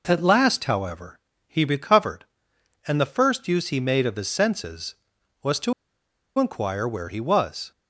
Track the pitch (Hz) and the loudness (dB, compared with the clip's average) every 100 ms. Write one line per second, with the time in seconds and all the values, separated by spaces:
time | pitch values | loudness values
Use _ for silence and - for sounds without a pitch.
0 | - 170 175 220 262 - - 104 95 85 | 0 2 4 4 4 0 -2 -2 -2 -10
1 | 87 - _ _ _ 160 147 143 - 214 | -14 -18 _ _ _ -2 0 -2 4 4
2 | - - - _ _ _ _ _ - 147 | 4 -12 -20 _ _ _ _ _ -4 0
3 | 170 - 269 247 - 175 - 135 127 135 | 0 2 0 0 -2 -2 0 -4 0 2
4 | 123 104 98 - 214 208 85 82 - - | 0 -2 -6 0 0 0 -8 -12 -14 -16
5 | _ _ _ _ 135 151 - - _ _ | _ _ _ _ -4 -2 -2 -6 _ _
6 | _ _ _ - 131 - 98 98 117 107 | _ _ _ -2 -2 -2 -4 -2 -4 -4
7 | 85 101 127 196 87 - - _ | -6 -6 0 0 0 -8 -16 _